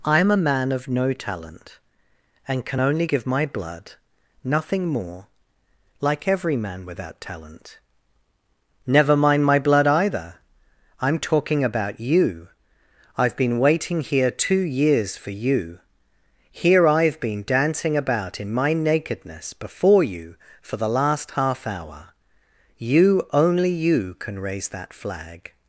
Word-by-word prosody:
I'm 155 Hz, +7 st, +4 dB
a 205 Hz, -, +4 dB
man 135 Hz, -7 st, 0 dB
of 130 Hz, -1 st, -5 dB
no 130 Hz, +1 st, 0 dB
talent, 85 Hz, -10 st, -11 dB, 0.7 s
and 130 Hz, -3 st, -4 dB
can 130 Hz, -2 st, -3 dB
only 145 Hz, +6 st, +1 dB
give 140 Hz, -7 st, -2 dB
my 135 Hz, +3 st, 0 dB
blood, 85 Hz, -, -10 dB, 0.5 s
nothing 160 Hz, +6 st, -2 dB
more, 95 Hz, -, -6 dB, 0.7 s
like 145 Hz, +4 st, -2 dB
every 180 Hz, -6 st, 0 dB
man 95 Hz, -5 st, -7 dB
without 90 Hz, -1 st, -12 dB
talent; 80 Hz, 0 st, -15 dB, 1.1 s
never 150 Hz, +3 st, +5 dB
mind 145 Hz, 0 st, +4 dB
my 140 Hz, 0 st, +5 dB
blood 145 Hz, 0 st, +4 dB
either! 145 Hz, -, 0 dB, 0.6 s
I'm 135 Hz, +5 st, 0 dB
talking 150 Hz, -2 st, 0 dB
about 110 Hz, -4 st, -3 dB
you. 115 Hz, -, +1 dB, 0.7 s
I've 125 Hz, -1 st, 0 dB
been 120 Hz, -2 st, 0 dB
waiting 160 Hz, +4 st, +2 dB
here 130 Hz, -3 st, +1 dB
two 190 Hz, +6 st, +1 dB
years 140 Hz, -, +1 dB
for -, -, -11 dB
you... 100 Hz, -5 st, -3 dB, 0.7 s
Here 175 Hz, -2 st, +5 dB
I've 160 Hz, 0 st, +2 dB
been 105 Hz, -4 st, -5 dB
dancing 150 Hz, +5 st, 0 dB
about 120 Hz, -11 st, -3 dB
in 105 Hz, +1 st, -7 dB
my 135 Hz, +6 st, +1 dB
nakedness 155 Hz, -1 st, -3 dB
before 195 Hz, 0 st, +3 dB
you 85 Hz, -, -8 dB, 0.3 s
for -, -, -9 dB
the 110 Hz, 0 st, -3 dB
last 145 Hz, +5 st, 0 dB
half 130 Hz, -3 st, -2 dB
hour. 80 Hz, -4 st, -11 dB, 0.6 s
You, 170 Hz, +12 st, +4 dB
only 175 Hz, +4 st, +3 dB
you 160 Hz, -, -1 dB
can 100 Hz, -2 st, -9 dB
raise 95 Hz, 0 st, -5 dB
that 90 Hz, -1 st, -12 dB
flag!" 85 Hz, -3 st, -12 dB
135 Hz, 135 wpm, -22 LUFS, 100-155 Hz, 1.1 s, never